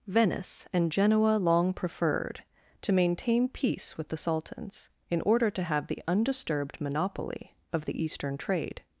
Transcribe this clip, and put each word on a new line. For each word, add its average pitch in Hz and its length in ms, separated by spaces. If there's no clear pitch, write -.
Venice 202 640
and 170 180
Genoa 214 460
long 175 360
preferred - 720
to - 100
maintain 190 560
peace - 520
with 156 100
the 156 80
Sultans, - 720
in 170 100
order 226 300
to 185 100
have 156 260
the - 200
undisturbed 180 720
monopoly 151 720
of 156 140
the - 160
Eastern 143 360
trade. - 440